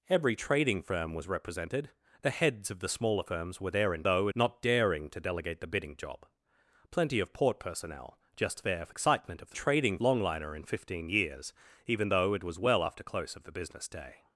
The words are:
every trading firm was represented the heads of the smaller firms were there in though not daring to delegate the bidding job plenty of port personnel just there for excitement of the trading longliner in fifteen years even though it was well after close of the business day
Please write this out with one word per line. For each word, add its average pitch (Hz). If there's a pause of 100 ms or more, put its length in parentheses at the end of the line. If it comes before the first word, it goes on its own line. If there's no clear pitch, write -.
every 151
trading 131
firm 82
was 78
represented 90 (320)
the 135
heads 123
of 95
the 90
smaller 107
firms 87
were 92
there 101
in 80
though 95
not 120
daring 101
to -
delegate 85
the -
bidding 80
job - (680)
plenty 139
of 90
port 127
personnel 78 (160)
just -
there 85
for -
excitement -
of -
the -
trading 139
longliner 87
in 78
fifteen 82
years 80 (340)
even 107
though 95
it 92
was 85
well 101
after -
close 85
of 90
the -
business -
day 69 (180)